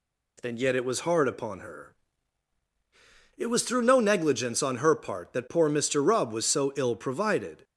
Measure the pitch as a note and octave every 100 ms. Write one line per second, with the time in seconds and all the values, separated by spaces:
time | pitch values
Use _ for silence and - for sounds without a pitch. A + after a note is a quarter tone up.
0 | _ _ _ _ B2 A#2 C3 B2+ B2 A#2+
1 | E3 E3+ C3 - A#2 F#2 E2 D2+ - _
2 | _ _ _ _ _ _ _ _ _ _
3 | _ _ _ - A#3 A#3 - B3 A#3 C4
4 | G3+ G#3 D#3 A#2+ B2 A2 C#3 B2 D#3 D3+
5 | - F#2+ F2 B2+ A#2+ E3+ D3+ D3 - D3
6 | D3 A3 C3 A2 - D3+ C#3 - B2+ A2+
7 | C#3 C3 G#3+ D#3+ F#2 D#2 _